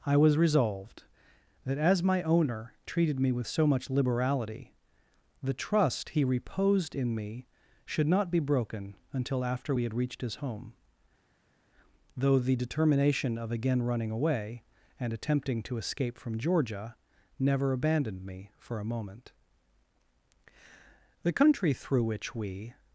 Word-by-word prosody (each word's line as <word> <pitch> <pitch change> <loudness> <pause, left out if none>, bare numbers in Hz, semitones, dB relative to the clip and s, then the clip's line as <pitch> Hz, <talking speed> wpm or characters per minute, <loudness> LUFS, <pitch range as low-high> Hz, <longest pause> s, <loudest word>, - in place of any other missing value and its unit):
I 140 -1 +3
was 150 0 +7
resolved, 120 -11 +2 0.6
that 135 +1 -1
as 175 +4 +4
my 185 0 +2
owner 145 -9 +1
treated 160 -5 +1
me 130 -1 +3
with 120 -1 -2
so 155 +8 +2
much 135 -3 +1
liberality, 125 -2 0 0.7
the 135 +1 0
trust 205 - +1
he 150 - +1
reposed 180 +7 +1
in 125 -4 -1
me 110 +3 -7 0.4
should 155 -1 0
not 185 +2 +2
be 175 - +3
broken 115 -9 -2 0.2
until 130 0 -2
after 125 +3 -2
we 125 -2 +1
had 115 -2 -4
reached 125 0 -3
his 120 -4 -4
home; 120 -4 -8 1.4
though 135 +1 +4
the 130 +1 +2
determination 140 -1 +2
of 115 0 -6
again 125 +2 +1
running 120 -2 -1
away, 115 -3 -2 0.3
and 120 -3 -3
attempting 130 0 -1
to 125 - -5
escape 120 +2 -3
from 115 -3 -6
Georgia, 115 - -1 0.4
never 135 0 +2
abandoned 130 -9 0
me 95 +1 -12
for 115 -3 -7
a 105 +2 -5
moment. 115 0 -8 1.9
The 175 - +1
country 280 - +5
through 125 -1 0
which 110 -2 -4
we 110 +2 -7
130 Hz, 140 wpm, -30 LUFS, 115-145 Hz, 1.9 s, was